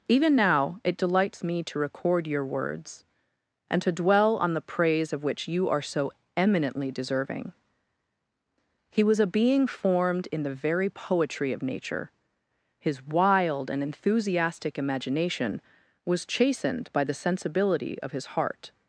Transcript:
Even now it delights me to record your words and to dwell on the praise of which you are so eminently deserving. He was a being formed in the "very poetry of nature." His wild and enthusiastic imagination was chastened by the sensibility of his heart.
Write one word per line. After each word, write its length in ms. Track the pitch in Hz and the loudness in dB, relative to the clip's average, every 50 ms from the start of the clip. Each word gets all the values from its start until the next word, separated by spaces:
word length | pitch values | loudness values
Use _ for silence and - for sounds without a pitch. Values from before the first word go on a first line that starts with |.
| _ | _
Even 280 | - 226 269 302 320 285 | 4 4 4 6 6 6
now 460 | 247 208 185 160 143 139 160 175 - _ | 6 6 6 4 4 2 0 -2 -2 _
it 140 | 185 180 - | -2 0 0
delights 460 | 190 180 180 185 196 208 - - - | 0 2 2 2 2 0 -2 -6 -4
me 180 | 170 170 170 160 | -2 -2 -2 -4
to 140 | - - 151 | -4 -4 -4
record 480 | 147 143 - - - 175 180 175 160 | -4 -4 -6 -2 0 2 2 2 0
your 200 | 156 143 143 139 | -2 -2 -2 -2
words 580 | 135 139 135 135 143 151 165 156 - - - _ _ _ _ _ _ _ _ _ _ _ _ _ _ | -2 -4 -4 -4 -4 -6 -8 -12 -16 -20 -20 _ _ _ _ _ _ _ _ _ _ _ _ _ _
and 120 | - 180 | -2 0
to 100 | - 190 | 0 0
dwell 440 | 170 165 170 185 202 202 208 220 226 | -2 2 2 4 4 6 4 4 2
on 180 | - - 170 165 | 0 0 0 -2
the 80 | 156 | -2
praise 500 | - - - - 170 165 160 156 160 156 | -6 -6 -2 0 2 2 2 0 -2 -2
of 100 | - 143 | -4 -4
which 260 | 147 139 120 - - - | -2 -4 -4 -4 -6 -4
you 200 | 165 180 185 - | -2 -2 0 0
are 140 | - 147 | -2 -2
so 300 | 139 - - 151 139 139 - _ _ _ _ | -4 -4 -4 -4 -4 -4 -6 _ _ _ _
eminently 540 | 170 185 - 208 175 147 131 - 139 143 135 | 2 2 4 4 2 0 -2 -2 -4 -6 -4
deserving. 640 | - - 127 - 135 131 135 - - - - - - _ _ _ _ _ _ _ _ _ _ _ _ _ _ _ _ _ _ _ _ _ _ _ _ _ _ _ | -6 -6 -6 -2 -2 -4 -2 -4 -8 -8 -8 -10 -14 _ _ _ _ _ _ _ _ _ _ _ _ _ _ _ _ _ _ _ _ _ _ _ _ _ _ _
He 140 | - 214 214 | 0 2 4
was 160 | 214 220 208 | 4 4 4
a 60 | 214 | 2
being 420 | 180 - 214 226 247 269 277 269 240 | 2 2 2 4 4 4 4 2 0
formed 580 | - - - 190 185 180 180 180 175 180 180 - | -2 -2 0 2 2 4 2 2 0 -2 -4 -4
in 100 | - 156 | -4 -4
the 120 | 147 143 135 | -4 -4 -6
"very 360 | 135 139 151 165 180 190 202 | -4 -2 -2 0 0 -2 -2
poetry 600 | _ - - - 190 170 160 139 - - 143 135 | _ -8 -2 0 2 2 2 0 0 -4 -2 -2
of 100 | 117 - | -2 -2
nature." 480 | - 131 - - - - - - - - _ _ _ _ _ _ _ _ _ _ _ _ _ _ | -4 -4 -6 -6 -6 -6 -6 -6 -6 -10 _ _ _ _ _ _ _ _ _ _ _ _ _ _
His 260 | - 160 143 131 131 | -4 -4 -4 -4 -8
wild 640 | 143 151 170 185 196 196 190 180 165 147 139 135 135 | -2 0 2 4 6 4 4 4 2 0 -2 -4 -4
and 120 | 139 139 | -2 -2
enthusiastic 960 | 139 147 151 - - 196 214 233 208 202 180 170 165 170 165 - - 156 - - | -2 -4 -6 -2 0 0 2 2 0 0 0 0 0 0 -2 -4 -6 -6 -4 -2
imagination 840 | 139 139 135 131 - 131 135 156 170 175 - - 131 110 - 170 _ _ _ _ _ _ _ _ _ | -2 -2 -2 -2 -2 -2 0 0 0 -2 -2 -2 -2 -4 -4 -6 _ _ _ _ _ _ _ _ _
was 200 | 175 175 170 - | -2 -2 -2 -2
chastened 640 | - - - 240 277 254 - - 135 95 80 - - - | -6 0 2 2 2 2 -2 -2 -4 -2 -4 -8 -4 -2
by 100 | 143 143 | -2 -2
the 100 | 139 139 | -2 -4
sensibility 840 | - - 175 185 185 - 165 156 185 202 202 180 - - - - - | -2 -2 -2 -2 -2 -4 -4 -2 0 2 2 0 0 -2 -6 -8 -8
of 120 | - 127 | -8 -8
his 140 | 147 131 - - - 165 | -8 -8 -10 -4 -4 -2
heart. 320 | 147 - - _ - - _ _ _ | -2 -2 -4 _ -16 -20 _ _ _